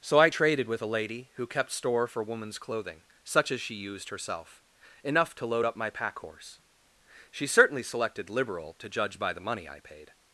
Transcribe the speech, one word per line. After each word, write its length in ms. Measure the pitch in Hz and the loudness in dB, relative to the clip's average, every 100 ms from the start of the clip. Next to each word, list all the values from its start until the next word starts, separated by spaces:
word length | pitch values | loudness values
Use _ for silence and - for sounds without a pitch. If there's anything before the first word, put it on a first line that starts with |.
So 140 | - 147 | 6 8
I 140 | 160 | 8
traded 380 | - 156 143 113 | 6 4 4 0
with 140 | 113 | -2
a 40 | 107 | -2
lady 460 | 110 107 117 127 - | -2 -2 -8 -12 -8
who 100 | 123 | -4
kept 260 | 143 127 | -2 -2
store 360 | - 131 120 120 | -2 0 2 0
for 160 | 117 | -2
woman's 340 | 107 113 107 104 | -4 -6 -8 -10
clothing, 440 | - 113 92 82 _ - - | -6 -6 -6 -14 _ -20 0
such 260 | 156 - | 0 2
as 80 | 127 | -4
she 160 | - 107 | -6 -8
used 340 | 98 98 - | -8 -8 -10
herself, 540 | 98 - 87 82 - _ _ - - | -10 -8 -8 -10 -20 _ _ -20 -10
enough 300 | 143 156 165 | 0 2 0
to 100 | - 120 | -2 -2
load 180 | 117 | 0
up 140 | 117 110 | 0 -2
my 120 | 110 | -6
pack 300 | - 110 - | -4 -6 -6
horse. 400 | 82 80 - - _ _ _ _ _ - - | -14 -16 -20 -20 _ _ _ _ _ -20 -16
She 160 | - 143 | -8 4
certainly 340 | - 233 143 | 8 8 6
selected 480 | 110 120 113 - 90 | -4 -2 -2 -2 -4
liberal 460 | 113 123 87 78 - | -2 -2 -4 -8 -14
to 100 | 104 | -8
judge 300 | 113 104 92 | -2 -2 -2
by 140 | 98 | -4
the 60 | 87 | -4
money 300 | 98 113 80 | -4 -6 -8
I 100 | 73 | -16
paid. 320 | - 76 76 - _ | -18 -18 -18 -20 _